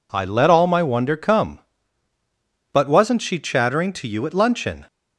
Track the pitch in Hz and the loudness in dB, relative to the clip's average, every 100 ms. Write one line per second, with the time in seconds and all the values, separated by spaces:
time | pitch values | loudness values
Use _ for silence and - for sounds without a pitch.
0 | _ 98 95 107 151 170 180 175 165 120 | _ -6 -2 2 4 4 4 0 0 0
1 | 127 156 - 214 101 76 _ _ _ _ | -2 -2 0 0 0 -8 _ _ _ _
2 | _ _ _ _ _ _ _ 139 139 156 | _ _ _ _ _ _ _ -2 4 2
3 | 220 240 - 170 - 135 120 143 190 185 | 4 -2 -2 -6 -2 -2 0 -2 -4 -6
4 | 120 104 151 180 226 233 - 71 - _ | -6 -6 -4 0 0 0 -4 -8 -16 _
5 | _ | _